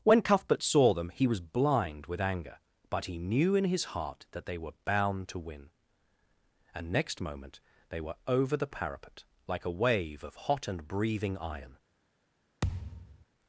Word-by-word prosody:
When 220 +1 +9
Cuthbert 200 -1 +4
saw 130 -9 +7
them 85 0 -4
he 130 +9 +2
was 115 -4 0
blind 85 - +1
with 90 0 -5
anger, 95 -6 -3 0.3
but - - -2
he 90 -2 -7
knew 125 - +3
in 195 -1 +4
his 185 -2 +2
heart - - -6
that - - -10
they 90 - -4
were 80 - -9
bound 100 -2 +1
to 95 - -7
win; 75 -4 -13 1.0
and 85 -1 -8
next - - 0
moment 70 -2 -9 0.3
they 80 - -6
were 80 +2 -7
over 135 +3 +2
the 145 - -1
parapet 140 - -8 0.2
like - - -4
a 85 -1 -4
wave 95 -12 +1
of - - -11
hot 145 -1 -1
and 85 -7 -7
breathing 105 0 -1
iron. 80 -7 -9
95 Hz, 165 wpm, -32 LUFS, 85-130 Hz, 1.0 s, When